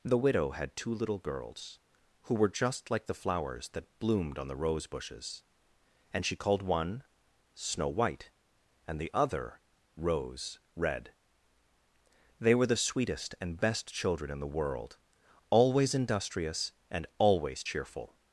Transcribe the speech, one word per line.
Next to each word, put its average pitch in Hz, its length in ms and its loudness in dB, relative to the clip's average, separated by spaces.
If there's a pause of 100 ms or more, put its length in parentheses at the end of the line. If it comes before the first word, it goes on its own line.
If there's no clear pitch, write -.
The 123 140 4
widow 117 340 4
had 71 240 -6
two - 180 -4
little 107 260 -2
girls 64 600 -8 (440)
who - 100 -2
were 107 160 4
just - 400 -2
like 110 160 0
the - 80 -4
flowers 76 560 -2
that - 300 -10
bloomed 90 400 0
on 67 80 -6
the 67 80 -6
rose 78 320 0
bushes, - 560 -10 (680)
and 95 140 -2
she - 100 -2
called 101 280 2
one 92 400 0 (500)
Snow - 360 -4
white, 85 420 -2 (560)
and 80 120 -6
the 78 140 -6
other 98 460 -2 (360)
Rose 73 640 -4 (160)
red. 76 360 -2 (1300)
They 113 160 8
were 123 100 6
the 117 120 2
sweetest - 640 -2
and 87 220 -4
best - 320 -2
children 78 380 -2
in 71 80 -6
the 71 80 -4
world, 71 500 -4 (540)
always 131 420 6
industrious 101 800 -2 (180)
and 82 160 -4 (140)
always 82 440 4
cheerful. - 540 -8 (180)